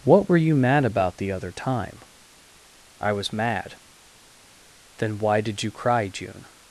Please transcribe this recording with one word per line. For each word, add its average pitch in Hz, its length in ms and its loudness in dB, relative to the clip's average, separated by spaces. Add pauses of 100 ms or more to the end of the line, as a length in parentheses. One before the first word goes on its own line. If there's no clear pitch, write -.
"What 196 240 6
were 180 100 4
you 160 180 4
mad 135 300 4
about 95 320 0
the 98 140 -4
other 92 200 -6
time?" 113 480 -6 (1000)
"I 104 140 -2
was 101 180 -6
mad." 110 440 -4 (1200)
"Then 107 220 -4
why 107 220 2
did 107 220 -6
you 110 80 -6
cry, 117 360 -2
June?" 95 380 -14 (240)